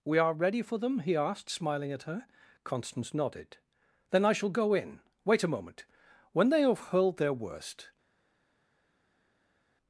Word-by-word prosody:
"We 155 Hz, +2 st, +1 dB
are 165 Hz, 0 st, +5 dB
ready 185 Hz, +8 st, +1 dB
for 230 Hz, +1 st, -5 dB
them?" 250 Hz, +3 st, -1 dB
he 185 Hz, -5 st, 0 dB
asked, 175 Hz, +7 st, -2 dB
smiling 145 Hz, -4 st, -3 dB
at 135 Hz, -1 st, -8 dB
her. 170 Hz, -, -8 dB, 0.4 s
Constance -, -, -6 dB
nodded. -, -, -4 dB, 0.5 s
"Then 185 Hz, +2 st, +4 dB
I 215 Hz, -, +6 dB
shall 205 Hz, 0 st, -1 dB
go 210 Hz, 0 st, +2 dB
in. 195 Hz, -, -2 dB, 0.2 s
Wait -, -, +4 dB
a -, -, +1 dB
moment. -, -, -9 dB, 0.5 s
When -, -, +5 dB
they 315 Hz, +1 st, +5 dB
have 245 Hz, -8 st, +2 dB
hurled 185 Hz, -1 st, +3 dB
their 145 Hz, -2 st, +1 dB
worst 110 Hz, -7 st, -10 dB
185 Hz, 160 wpm, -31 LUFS, 155-220 Hz, 0.5 s, I